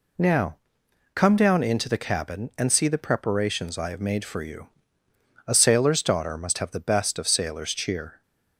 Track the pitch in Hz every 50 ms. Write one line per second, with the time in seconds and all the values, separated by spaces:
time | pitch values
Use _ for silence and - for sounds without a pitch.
0 | _ _ _ - 175 180 170 139 98 78 - _ _ _ _ _ _ _ _ _
1 | _ _ _ - 190 196 208 208 214 202 185 170 127 113 117 110 - - 117 -
2 | - - 104 80 78 - 87 95 113 131 _ - 127 127 - - 156 151 151 151
3 | - - 123 - - 113 101 101 104 104 - - 92 85 85 - 82 87 87 87
4 | 101 101 104 104 101 - - 87 78 78 73 76 80 _ _ _ _ _ _ _
5 | _ _ _ _ _ _ _ - _ - 120 - - 123 113 120 131 147 160 160
6 | - - 98 85 78 82 80 80 87 90 - - 101 - - 85 - - 107 101
7 | - - - - 80 - - - 90 80 78 78 78 - - - - - 95 82
8 | 76 78 - _ _ _ _ _ _ _ _